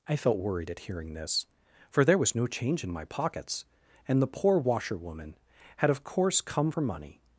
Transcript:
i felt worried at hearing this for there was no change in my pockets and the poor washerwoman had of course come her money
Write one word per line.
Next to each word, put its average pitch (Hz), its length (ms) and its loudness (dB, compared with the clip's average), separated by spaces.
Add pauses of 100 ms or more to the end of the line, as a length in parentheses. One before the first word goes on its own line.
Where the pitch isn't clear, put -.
i 151 80 0
felt 120 220 2
worried 90 340 -4
at - 160 -10
hearing 80 260 -6
this 78 320 -6 (460)
for 143 120 4
there 170 140 6
was 139 160 2
no 117 140 0
change 131 360 -2
in 92 60 -6
my 82 160 -6
pockets - 600 -6 (420)
and 135 120 4
the 131 80 4
poor 196 300 4
washerwoman 87 760 -2 (420)
had 147 140 4
of 135 120 -2
course 185 380 0
come 151 300 0
her 160 100 -4
money 78 400 -6 (180)